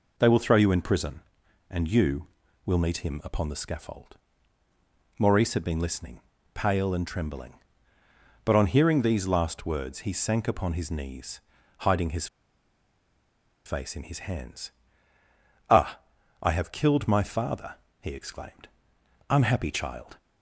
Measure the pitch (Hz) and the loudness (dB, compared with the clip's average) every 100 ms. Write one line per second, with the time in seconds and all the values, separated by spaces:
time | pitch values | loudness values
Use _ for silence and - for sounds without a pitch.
0 | _ _ 120 117 - 110 104 92 - 90 | _ _ 6 6 6 6 6 4 2 0
1 | 76 71 _ _ _ _ _ 90 80 113 | 0 -10 _ _ _ _ _ -4 2 4
2 | 80 71 82 _ _ _ - 87 82 85 | 2 0 -8 _ _ _ -2 0 0 -2
3 | 82 73 - - 80 71 - 78 - 62 | -6 -8 -6 -4 -4 -6 -8 -10 -10 -16
4 | 60 - _ _ _ _ _ _ _ _ | -20 -20 _ _ _ _ _ _ _ _
5 | _ - 104 101 113 107 87 82 85 - | _ 2 4 6 4 0 -2 -2 -2 -6
6 | - 62 _ _ _ - 107 98 98 90 | -12 -16 _ _ _ -4 0 0 0 -2
7 | 87 98 78 69 60 - _ _ _ _ | -4 -4 -6 -8 -12 -20 _ _ _ _
8 | _ _ _ _ - 107 101 123 160 156 | _ _ _ _ 2 4 6 4 4 4
9 | 113 110 95 90 82 - 85 76 65 - | 2 0 2 0 0 -4 -6 -4 -6 -8
10 | 104 90 - 113 110 - 92 85 80 80 | -8 -4 -2 -2 -2 -4 -4 -4 -4 -6
11 | 67 65 - - _ _ _ _ 101 90 | -8 -12 -14 -16 _ _ _ _ 0 0
12 | 82 85 - _ _ _ _ _ _ _ | 0 -4 -8 _ _ _ _ _ _ _
13 | _ _ _ _ _ _ - 71 65 73 | _ _ _ _ _ _ -8 -8 -6 -12
14 | - 82 - 82 60 - - _ _ _ | -12 -12 -8 -8 -8 -14 -18 _ _ _
15 | _ _ _ _ _ _ - 110 71 - | _ _ _ _ _ _ 4 4 4 -12
16 | _ _ _ _ 85 82 87 - 151 143 | _ _ _ _ -2 -2 -4 -2 0 2
17 | 135 104 98 - 127 - - - _ _ | 2 2 2 -4 -4 -6 -8 -18 _ _
18 | - 69 - - - _ - _ _ _ | -12 -10 -12 -14 -16 _ -20 _ _ _
19 | _ _ _ 143 110 117 76 - 67 60 | _ _ _ 2 4 2 -2 -4 -8 -10
20 | - - _ _ | -16 -20 _ _